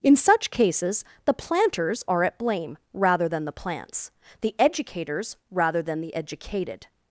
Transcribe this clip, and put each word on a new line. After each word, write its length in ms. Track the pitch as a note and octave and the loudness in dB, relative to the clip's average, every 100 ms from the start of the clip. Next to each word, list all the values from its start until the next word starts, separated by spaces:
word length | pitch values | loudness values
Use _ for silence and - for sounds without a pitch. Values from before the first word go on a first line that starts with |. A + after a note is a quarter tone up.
In 120 | C#4 | 8
such 340 | C#4+ - A4 - | 6 6 4 2
cases 540 | - G#3 - F3+ G#3+ - _ | 2 2 2 -4 -4 -10 _
the 80 | - | -2
planters 680 | G#3+ - E4+ G#4+ - E3 - - | -2 -2 2 2 2 -2 -4 -2
are 160 | F3 | 0
at 160 | F3+ _ | 0 _
blame 380 | A#3 G3 D#3 D3 _ | -2 -2 -4 -12 _
rather 360 | F#3+ F#3+ F3+ E3+ | 0 2 2 0
than 160 | D#3+ | -2
the 60 | D3 | -6
plants, 580 | - F#3 D#3 - - - _ - _ | -6 -8 -8 -8 -12 -12 _ -20 _
the 140 | G#3+ - | -4 2
educators 760 | C#4 C#4+ - F3+ D3+ D3+ A3+ - _ | 2 2 -8 -8 -6 -6 -6 -14 _
rather 320 | F3+ E3 E3 | 0 0 0
than 180 | D#3+ D#3+ | -2 -6
the 140 | D#3+ | -6
educated. 720 | E3 D#3 D3+ - G3+ F3 F#2 - _ _ | -8 -8 -12 -8 -6 -6 -10 -16 _ _